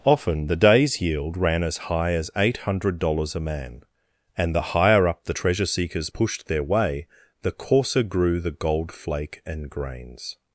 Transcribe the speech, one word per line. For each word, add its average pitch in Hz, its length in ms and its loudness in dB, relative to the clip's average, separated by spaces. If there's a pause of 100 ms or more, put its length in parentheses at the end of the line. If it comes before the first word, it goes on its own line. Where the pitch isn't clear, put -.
Often 82 440 2
the 82 80 2
day's 110 440 6
yield 80 380 -2
ran 85 260 2
as 80 140 -4
high 85 360 -2
as 80 220 -2
eight 107 220 0
hundred 95 400 -2
dollars 78 380 -2
a 85 40 -4
man; 71 440 -6 (520)
and 85 200 0
the 82 180 -2
higher 95 340 6
up - 180 -4
the - 80 -4
treasure 92 320 0
seekers 85 440 -4
pushed - 420 -4
their 78 160 0
way, 80 440 0 (360)
the 92 80 0
coarser 131 520 2
grew 90 380 2
the 85 100 -4
gold 80 400 -2
flake 76 540 -8
and 78 240 -8
grains. 62 680 -10 (180)